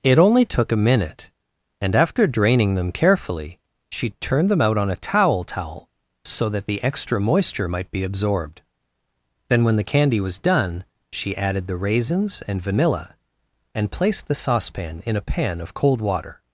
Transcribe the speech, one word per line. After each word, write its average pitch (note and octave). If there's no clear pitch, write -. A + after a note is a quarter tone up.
It C3
only A3
took -
a G#2+
minute, A2+
and G2
after E3
draining A2+
them F2+
carefully F2+
she A2+
turned D#3
them G3+
out A2
on G2+
a F#2
towel D#3
towel -
so -
that G#2
the G#2
extra A#2+
moisture A2+
might F2+
be F#2+
absorbed. F#2+
Then A#2+
when A2+
the G#2+
candy C#3+
was F#2+
done F#2+
she -
added G2
the F#2
raisins A#2+
and G2
vanilla G2
and G#2
placed -
the D3
saucepan E2+
in A2
a -
pan F#2+
of E2+
cold C3+
water. F#2+